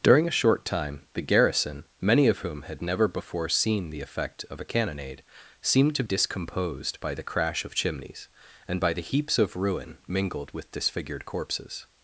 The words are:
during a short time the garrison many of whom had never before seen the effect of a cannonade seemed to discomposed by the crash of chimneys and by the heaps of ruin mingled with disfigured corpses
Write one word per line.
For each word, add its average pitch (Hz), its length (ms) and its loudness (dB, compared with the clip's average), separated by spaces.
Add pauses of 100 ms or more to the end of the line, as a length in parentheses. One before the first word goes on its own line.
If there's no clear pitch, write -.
during 147 240 8
a 170 40 -2
short - 340 2
time 73 380 -4 (100)
the - 80 -4
garrison 82 640 2 (160)
many 123 280 4
of 107 120 2
whom 73 240 -6
had 78 180 -8
never 92 260 2
before 85 420 -4
seen 101 420 0
the 73 100 -6
effect - 480 -6
of 76 100 -8
a 78 60 -6
cannonade 73 560 -4 (400)
seemed 143 340 4
to 135 80 0
discomposed 90 960 -2
by 76 120 -4
the 76 100 -6
crash 82 420 -2
of - 100 -10
chimneys - 520 -4 (400)
and 87 140 -2
by 85 140 2
the 82 80 -4
heaps 147 340 0
of 104 180 4
ruin 92 520 -2
mingled 90 460 -2
with 82 180 -8
disfigured 76 560 -4
corpses - 580 -6 (180)